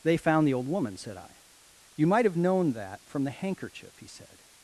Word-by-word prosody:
"They 165 +1 +4
found 155 -1 +3
the 135 - +2
old 125 0 -3
woman," 145 - -3
said - - -12
I. - - -19 0.6
"You 155 +1 +3
might 220 +6 +5
have 190 -5 +2
known 180 -3 +2
that 100 -4 -13
from 145 -2 -4
the 140 - -3
handkerchief," 190 +3 -9
he - - -20
said. - - -20
160 Hz, 220 wpm, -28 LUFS, 135-185 Hz, 0.6 s, might